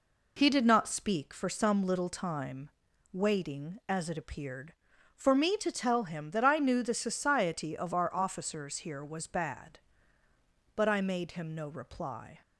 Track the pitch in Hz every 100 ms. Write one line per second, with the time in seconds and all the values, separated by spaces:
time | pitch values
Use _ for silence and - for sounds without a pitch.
0 | _ _ _ - 285 277 233 220 - -
1 | - 175 - - 185 - 214 202 185 185
2 | 180 - 185 151 135 131 143 _ _ _
3 | _ 185 208 202 160 139 151 196 - 190
4 | 165 156 - - 143 131 151 _ _ _
5 | _ _ 269 269 320 403 349 - 247 240
6 | 180 156 151 208 254 311 269 247 240 220
7 | 233 - 285 277 180 165 156 - 170 175
8 | 175 - 190 - - 156 143 - 175 143
9 | 147 160 - 180 156 123 - - _ _
10 | _ _ _ _ _ _ _ - 214 202
11 | 190 180 170 180 160 160 151 151 120 -
12 | 151 113 113 - _